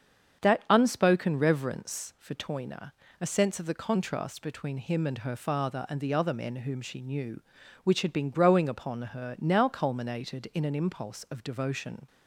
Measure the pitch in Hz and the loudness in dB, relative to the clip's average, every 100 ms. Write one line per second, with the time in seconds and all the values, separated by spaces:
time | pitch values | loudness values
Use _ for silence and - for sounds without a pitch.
0 | _ _ _ _ 202 208 - 214 247 - | _ _ _ _ 4 4 6 6 6 4
1 | 180 180 180 143 151 147 135 - - - | 4 6 2 4 4 4 0 -6 -8 -10
2 | - _ - 139 - 143 127 - 139 _ | -10 _ -12 -10 -6 -8 -8 -12 -16 _
3 | _ _ 170 - 202 185 165 160 - 220 | _ _ -2 2 2 0 -6 -6 0 0
4 | - 139 - - 156 - 147 135 - 165 | 0 -4 -6 -8 -10 -8 -8 -6 -2 0
5 | 156 120 127 123 - 143 135 131 123 143 | 0 -2 -6 -6 -2 -2 -2 -4 -6 -4
6 | 139 143 170 120 120 123 123 131 123 131 | 0 0 0 -2 -6 -6 -6 -6 -8 -12
7 | 127 139 123 - _ _ - - - 185 | -6 -6 -6 -10 _ _ -20 -2 2 2
8 | 175 151 139 156 175 185 151 123 143 117 | 2 0 -2 6 6 8 4 -4 -6 -6
9 | 120 123 123 123 156 190 254 - 143 123 | -8 -10 -10 -4 2 4 4 2 -2 0
10 | 120 120 127 131 120 - 151 143 180 - | -4 -6 -8 -10 -6 -4 -2 0 -2 -4
11 | 107 - - 123 - 127 135 135 123 120 | -10 -10 -12 -10 -8 -4 -4 -4 -8 -12
12 | 147 _ | -16 _